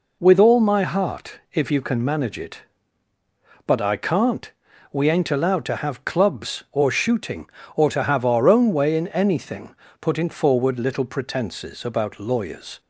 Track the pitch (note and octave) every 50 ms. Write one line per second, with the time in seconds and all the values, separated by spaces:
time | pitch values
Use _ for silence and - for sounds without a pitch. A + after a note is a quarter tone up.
0 | _ _ _ _ E3+ F#3 F#3 E3 G#3 A3+ A#3+ B3 A3+ G#3 G3+ G3+ F#3 C#3 D3 G3
1 | F#3+ C#3 E2 - - - - - _ _ - E3 C#3 - D3 C#3 C3+ - C3+ A#2
2 | A#2+ C3+ D3+ D#3 C3+ G#2+ - E2 D#2+ - - - - _ _ _ _ _ _ _
3 | _ _ _ _ _ _ _ _ _ _ - _ _ - C#3 A2 G#2 G2+ G#2 G2+
4 | - - D#3+ F#3+ A3+ B3 G3 - - - _ _ _ _ _ - - _ - C#3
5 | C#3+ D3+ D#3+ F3+ E3+ - D3 C#3 D#3 F#3 G3 E3 B2 - A#2+ - - D3 C3 -
6 | _ - - E3 G3 G3+ D3 G#2+ - - - - - _ _ C#3 C#3+ C3 B2 -
7 | - A3+ A#3+ A3 - - G#2+ E2 - _ _ - - - - - D3+ C#3+ - C#3+
8 | B2+ C3+ D3 C3 A#2 B2 A#2+ A#2 A#2+ D#3+ G#3+ B3 B3 A3+ F3 C#3+ C#3+ D3+ D#3+ D#3+
9 | E3 - - E3+ G3 G#3 F3 C3+ - - - - - - - _ - - _ _
10 | - E3 D3 D3+ E3+ E3+ - - - D3 C3 B2 B2 C3 B2+ B2 A#2 C3 B2+ -
11 | C3 B2 - C#3+ B2+ - - C3 A#2 - - - - C#2+ - - - A#2+ A2 A#2
12 | G#2+ G#2 - - G2+ A2+ B2+ A#2+ G2+ D#2+ C#2+ - - - - - _